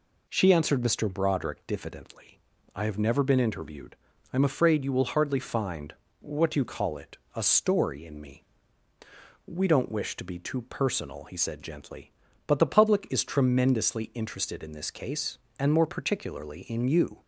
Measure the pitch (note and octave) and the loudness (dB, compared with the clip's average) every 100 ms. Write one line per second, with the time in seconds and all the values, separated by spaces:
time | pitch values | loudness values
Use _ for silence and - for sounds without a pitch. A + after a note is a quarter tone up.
0 | _ _ _ - F#3+ F3 - C3+ A#2 - | _ _ _ 4 6 6 4 2 2 0
1 | G#2+ F2+ G2 F#2+ D#2 D2 - G2+ E2 D2 | -2 0 0 0 -2 -6 -6 -6 -6 -12
2 | - - - _ _ _ _ - G#2+ G#2 | -16 -20 -20 _ _ _ _ -4 -2 2
3 | G#2+ B2+ C3+ C3 A#2 G2+ D2+ D2 B1+ - | 2 2 4 4 2 -2 -8 -10 -14 -18
4 | _ _ _ C3 C#3 - E3+ D3+ C3+ C3 | _ _ _ 0 0 4 4 4 2 0
5 | C3 D3+ D3 C#3 - A#2 G2+ E2 D2 - | 2 0 0 -2 -2 -2 -2 -6 -8 -14
6 | _ _ - D3 D#3+ D3 A#2+ - G2 D2 | _ _ -8 0 2 2 -2 -2 -2 -2
7 | D2 - _ A#2 G#2 - - F#3+ G2 C#2 | -12 -20 _ -4 0 0 2 2 0 -4
8 | D#2+ D2+ D2 C2+ _ _ _ _ _ _ | -12 -12 -12 -16 _ _ _ _ _ _
9 | - - - _ - F3 F#3+ D3 B2 G#2+ | -20 -20 -20 _ -10 -2 4 4 2 -4
10 | - - F2+ F2 - B2 A#2 - C3+ - | -4 -8 -8 -8 -6 -6 -6 -2 0 0
11 | D2 C#2+ C#2 F2+ - D2 D#2+ D2 - D2 | -6 -10 -10 -6 -6 -6 -10 -12 -12 -14
12 | - _ _ _ - C#3+ D3 - G#3+ G#3 | -16 _ _ _ -2 2 4 6 4 2
13 | - B2+ - - C3 B2+ B2+ A#2 - A2+ | 0 -4 0 2 4 4 4 2 0 -4
14 | A2 A#2+ A2 - - F2 D#2+ D2+ - - | -6 -4 -6 -6 -8 -8 -10 -10 -10 -8
15 | F#2 D3+ - - _ - C#3 D#3 D#3+ - | -6 -4 -6 -10 _ -2 2 4 2 0
16 | - E3 F#2 D2 D2+ D2+ - A2+ B2 E3 | -2 -2 -2 -8 -8 -10 -4 0 2 2
17 | B2+ G#2+ | 2 -2